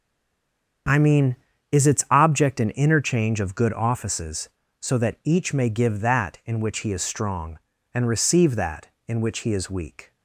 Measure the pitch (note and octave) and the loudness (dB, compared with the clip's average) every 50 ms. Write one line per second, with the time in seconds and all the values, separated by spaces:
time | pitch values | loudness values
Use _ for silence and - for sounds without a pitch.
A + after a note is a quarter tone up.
0 | _ _ _ _ _ _ _ _ _ _ _ _ _ _ _ _ _ C#3+ C#3 D3 | _ _ _ _ _ _ _ _ _ _ _ _ _ _ _ _ _ 0 2 4
1 | D3+ D3+ D3 D3 C#3 B2+ B2 _ _ _ _ _ _ _ - C#3+ C3 D3+ C3+ - | 4 4 4 4 4 2 0 _ _ _ _ _ _ _ 2 4 4 4 2 2
2 | - _ B2+ C#3 D#3 D#3 C#3+ C#3 D3 C3+ - - A#2 G#2 - B2 C#3+ D3+ D#3+ D3+ | 2 _ 4 6 6 4 4 2 0 0 2 -2 -2 -2 0 0 2 2 2 2
3 | - - - A#2 G#2+ A2 A2+ G#2 G2+ F#2 G2 - A#2+ A2 G#2 - A2 A#2 B2 - | 0 0 -2 0 0 0 0 -2 -2 -4 -2 0 0 0 0 -2 -2 -2 -2 -4
4 | - G#2 - - E2+ D#2 D#2 - - _ _ _ _ _ _ _ - - C3+ A#2+ | -6 -8 -6 -6 -8 -10 -10 -10 -12 _ _ _ _ _ _ _ -4 -2 0 0
5 | A#2 G#2+ F#2+ _ _ D3+ D#3+ F#3 - - - C#3 B2 A#2+ G#2+ A#2 A#2+ A#2 G#2 G2 | 0 -2 -4 _ _ 0 0 0 0 -2 -2 -2 -2 -2 0 0 0 0 0 -2
6 | G#2 A#2 B2+ B2+ G2+ D#2+ - _ _ - A#2 A2 A2 G#2+ - - - A2 G2 F2 | 0 0 0 0 0 -4 -10 _ _ -6 -4 -4 -4 -4 -6 -6 -6 -4 -4 -4
7 | - - - - A2 G2+ F#2+ F2 D#2+ D#2+ D#2+ - _ _ _ _ _ _ _ B2 | -6 -8 -6 -6 -6 -4 -4 -6 -8 -10 -14 -18 _ _ _ _ _ _ _ -2
8 | B2 A#2 A#2 G#2+ - - - F3 F3 D3+ B2 G#2+ F2+ E2 D2+ - - _ _ _ | -2 0 0 0 0 2 4 4 4 4 2 0 -4 -4 -6 -10 -16 _ _ _
9 | _ - A2+ A#2 A2 A2+ G#2+ - - A#2 G#2 F#2+ F2+ - F#2 F#2 E2 C2 _ - | _ -6 -4 -2 -2 -4 -6 -4 -4 -2 -2 -2 -4 -4 -6 -8 -8 -8 _ -20
10 | - _ _ _ | -20 _ _ _